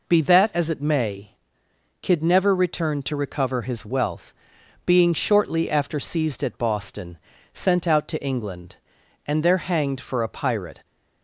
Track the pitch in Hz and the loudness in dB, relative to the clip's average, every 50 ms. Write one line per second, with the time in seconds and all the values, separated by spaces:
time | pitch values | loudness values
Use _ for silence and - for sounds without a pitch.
0 | _ _ 175 165 143 151 175 185 196 220 - 175 165 156 160 - 143 151 151 135 | _ _ 2 2 4 6 4 4 4 4 0 -2 -2 -2 -4 -2 0 0 0 2
1 | 117 107 101 98 101 - _ _ _ _ _ _ _ _ _ _ _ _ _ _ | 0 -2 -4 -8 -14 -18 _ _ _ _ _ _ _ _ _ _ _ _ _ _
2 | - - 180 151 156 170 175 190 180 202 196 180 185 175 - - 170 156 147 143 | 0 0 0 2 2 2 2 4 4 2 2 2 0 -2 -2 -4 -2 -2 -2 -4
3 | 135 - 151 143 143 139 - - 135 120 131 123 98 127 123 113 - 104 123 135 | -4 -4 -4 -4 -4 -4 -2 -2 -2 -2 -2 -4 -2 -4 -6 -6 -6 -4 -2 0
4 | 120 95 85 - - - _ _ _ _ _ _ _ _ _ _ _ - 180 180 | 0 0 -2 -8 -14 -20 _ _ _ _ _ _ _ _ _ _ _ 2 4 4
5 | 175 175 165 - - - 208 208 202 - 156 165 165 - - 147 139 - - 147 | 6 4 2 -2 0 2 2 2 2 2 -2 -2 -2 0 0 -2 -2 -2 -6 -6
6 | - - - 165 156 156 135 - 147 123 - _ 123 113 107 104 - - - 107 | -6 -4 -4 -2 -2 -2 -2 -2 -4 -4 -2 _ 0 0 0 -2 -4 -8 -10 -10
7 | 92 87 87 - _ _ _ _ _ _ _ - - 190 180 180 - 175 156 151 | -10 -10 -12 -16 _ _ _ _ _ _ _ -4 0 0 0 2 2 2 2 2
8 | 147 - - - - 139 135 123 107 101 90 87 87 87 - _ _ _ _ _ | 0 -2 -6 -4 -2 -2 -2 -2 -4 -4 -8 -8 -12 -16 -18 _ _ _ _ _
9 | _ _ _ _ _ - 147 156 147 170 185 180 - - 180 160 147 139 139 123 | _ _ _ _ _ -2 -2 2 4 4 2 2 0 -2 0 0 0 0 -2 -4
10 | - - 131 123 113 113 - - - 135 120 104 92 80 71 - _ _ _ _ | -6 -4 -2 -2 -2 -2 -4 -2 -2 -2 0 -2 -4 -8 -12 -16 _ _ _ _
11 | _ _ _ _ | _ _ _ _